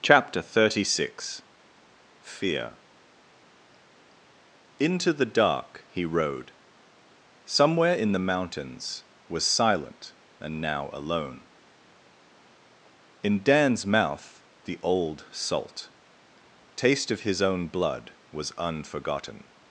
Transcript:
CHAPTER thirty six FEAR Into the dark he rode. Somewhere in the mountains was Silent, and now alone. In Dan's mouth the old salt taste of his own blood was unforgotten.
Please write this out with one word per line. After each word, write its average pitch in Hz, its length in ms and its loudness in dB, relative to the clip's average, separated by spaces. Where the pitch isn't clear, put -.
CHAPTER 131 380 4
thirty 104 680 2
six - 340 -14
FEAR 67 600 -4
Into 170 340 2
the 139 140 2
dark 90 640 0
he 87 140 -2
rode. 78 480 -2
Somewhere 160 480 4
in 110 180 0
the 92 140 0
mountains 85 760 -6
was 82 160 -2
Silent, 95 680 0
and 78 200 -8
now 76 320 -4
alone. 73 500 -6
In 104 220 0
Dan's 135 420 4
mouth 98 560 0
the 90 180 -8
old 82 480 0
salt - 600 -6
taste 135 360 2
of 104 100 -2
his 95 180 -2
own 92 280 0
blood 76 460 -4
was 76 260 -8
unforgotten. 76 840 -8